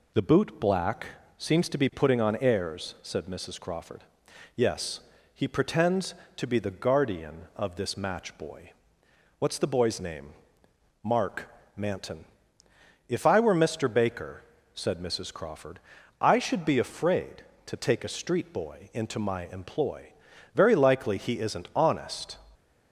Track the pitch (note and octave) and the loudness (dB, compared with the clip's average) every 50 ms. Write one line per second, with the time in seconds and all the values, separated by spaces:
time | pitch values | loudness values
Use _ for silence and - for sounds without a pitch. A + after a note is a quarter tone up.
0 | _ _ _ A2+ G2 - D#3 F#3+ G#3+ A3 - - - G2+ G2 F2+ F2 F#2+ A2+ - | _ _ _ 0 6 6 6 6 6 2 -4 0 2 2 2 2 0 -2 -4 -4
1 | - - - - - _ _ _ - - D#3 E3 F3 - - C#3+ C#3 - - - | -10 -16 -16 -18 -20 _ _ _ -2 2 2 2 2 0 0 0 0 0 2 2
2 | D3+ C3+ B2+ A#2+ A2 G#2+ G#2+ A2 C3+ B2+ A#2 G2 F2 E2 D#2 - - - - - | 4 4 4 4 2 0 0 2 2 2 2 2 0 -4 -6 -8 -12 -14 -16 -16
3 | - - - G2 E2 F#2 F#2 F2+ - - F2 - - F#2+ F2 E2 - - - G#2+ | -14 -6 -6 -4 -4 -4 -10 -10 -10 -12 -12 -12 -8 -8 -8 -8 -10 -12 -18 -18
4 | - _ _ _ _ - - - - - _ - A#2+ G2+ D#2 - - - - - | -18 _ _ _ _ -20 -20 -20 -20 -14 _ 0 0 0 0 -2 -8 -10 -10 -12
5 | - - _ _ _ _ _ - C#3 C3 - - C3 - - D#3+ E3+ F3 F#3 F#3+ | -16 -20 _ _ _ _ _ -6 -6 -2 0 -2 -2 0 2 2 2 2 2 0
6 | F3 - - - - - _ - - B2 A#2+ A#2 F#2 G2+ F#2 - - B2+ C3 C#3+ | -4 -6 -10 -14 -20 -20 _ -10 -4 0 0 0 0 -2 -8 -2 0 2 2 2
7 | C#3+ A#2 F#2+ E2 D#2+ D2+ D#2 E2 F2+ - _ - G#2+ F#2+ F2 F#2+ G2 - - G2+ | 2 0 -4 -8 -8 -12 -12 -14 -16 -16 _ -6 -6 -6 -6 -6 -6 -6 -6 -6
8 | G2 G2 F2+ D#2+ - - - - E2 D2 - C#2+ F2 - _ _ _ _ _ _ | -6 -6 -6 -8 -10 -14 -14 -12 -14 -12 -12 -16 -20 -20 _ _ _ _ _ _
9 | _ _ _ _ _ _ _ _ C#3+ D3 - - - D3+ C#3 B2+ A#2+ A2+ G#2 - | _ _ _ _ _ _ _ _ -2 -2 0 -2 -2 0 2 2 2 2 0 -2
10 | F2+ F2 D#2+ C#2+ C#2 D2 D2+ - _ _ _ _ _ _ _ _ _ _ _ _ | -8 -8 -8 -10 -12 -16 -20 -20 _ _ _ _ _ _ _ _ _ _ _ _
11 | - G#2+ A#2+ A#2 G2+ F2 - - - - - - _ _ _ G2+ G2+ G#2 G2 F#2 | -4 0 0 2 0 0 -4 -10 -14 -14 -20 -20 _ _ _ -6 -4 -4 -4 -6
12 | - - F2+ D#2+ - _ _ _ _ _ _ _ _ _ _ _ - - _ _ | -8 -12 -12 -14 -14 _ _ _ _ _ _ _ _ _ _ _ -20 -20 _ _
13 | _ - A#2+ A#2 - D#3+ F3+ G#3+ A#3 A3+ F#3+ E3 D#3+ D#3 - - C#3 B2 G#2+ A#2+ | _ -4 -4 4 4 6 6 8 6 6 4 4 4 2 2 -2 -2 2 4 4
14 | A#2 A#2 - - D#2+ C2+ C#2+ - - _ _ _ _ _ _ - - A2 F#2+ E2 | 2 2 0 -6 -12 -12 -12 -16 -20 _ _ _ _ _ _ -4 -2 -2 -2 -2
15 | F2+ E2+ - - F#2 - - - F2+ D#2 D#2 - - D#2 E2+ - _ - - - | -6 -8 -8 -8 -8 -12 -10 -10 -10 -10 -10 -12 -14 -18 -18 -18 _ -20 -20 -20
16 | - _ _ _ - C#3+ F#3+ B3 - - C#4 G3 D#3 - C#3+ A#2+ G#2 - - - | -20 _ _ _ 4 4 4 4 2 -2 -4 -2 0 2 2 2 2 0 -4 -2
17 | D#3 E3+ F#3 A2+ C#2 C2+ - - - - _ _ _ - - - - - B2 - | 0 2 2 0 -2 -6 -14 -20 -20 -20 _ _ _ -12 -10 -4 0 0 0 0
18 | - G2+ - - - - F3 F3+ - - - G2+ E2 D2+ C#2+ D2+ F#2+ G2+ - B2 | -2 -10 -10 -8 -4 -2 -2 -2 -2 -4 -8 -8 -8 -8 -12 -16 -20 -10 -6 -6
19 | A2 - - A#2 G#2+ G2+ F#2+ F2+ F2 E2+ - F#2+ F2+ - - - C#3+ G#2 D#2 C#2+ | -6 -4 -4 -4 -4 -4 -4 -6 -8 -10 -12 -14 -14 -8 -4 -2 -2 -2 -4 -8
20 | - - - _ _ - - - - _ _ B2+ F#3 A#3+ A#3 D#3+ C3+ C3 C3 C3 | -16 -20 -20 _ _ -20 -20 -20 -20 _ _ 4 6 6 8 8 8 6 6 4
21 | - A2+ G2 F#2 - - A#2+ - - G#2 - F2 F2 - - C3 D#3 D#3+ A2+ D#2+ | 2 -2 -2 -2 -2 -4 -4 -2 -4 -4 -4 -6 -10 -6 -2 2 2 2 2 0
22 | C#2 - - - - - - - - - - _ _ _ _ _ _ _ | -6 -10 -12 -12 -12 -14 -16 -20 -20 -20 -20 _ _ _ _ _ _ _